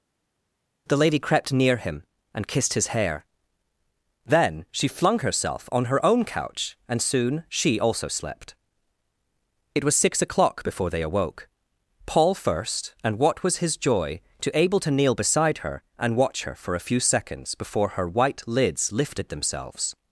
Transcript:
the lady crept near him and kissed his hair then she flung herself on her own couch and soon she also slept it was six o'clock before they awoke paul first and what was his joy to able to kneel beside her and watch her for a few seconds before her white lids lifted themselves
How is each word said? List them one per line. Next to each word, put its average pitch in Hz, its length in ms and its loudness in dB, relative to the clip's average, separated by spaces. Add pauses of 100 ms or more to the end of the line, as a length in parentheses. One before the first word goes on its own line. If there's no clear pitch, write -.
(880)
the 143 80 4
lady 151 220 4
crept - 320 0
near 127 260 4
him 78 260 -6 (300)
and 104 140 -4
kissed - 260 -2
his 110 140 0
hair 87 380 -2 (1000)
then 113 460 2
she - 160 -2
flung 190 320 2
herself 85 520 -4
on 123 140 0
her 135 200 0
own 226 180 4
couch - 540 -6 (100)
and 117 140 -2
soon 131 480 0
she - 320 0
also 107 260 0
slept - 480 -8 (1200)
it 139 100 0
was 143 120 2
six - 240 2
o'clock - 440 0
before 90 260 -2
they 82 120 -2
awoke 80 480 -4 (560)
paul 170 300 4
first - 680 -4
and 110 160 -2
what 147 280 2
was 175 120 0
his 165 200 -2
joy 87 420 0 (220)
to 143 160 0
able 185 240 4
to 156 100 -2
kneel 135 240 4
beside 156 440 2
her 69 240 -8 (140)
and 117 200 0
watch - 260 2
her 64 120 -8
for - 200 -4
a 87 100 -4
few 120 140 0
seconds - 560 -2
before - 340 -2
her 90 200 -4
white 120 360 0
lids 117 460 0
lifted 113 380 -4
themselves - 680 -6 (160)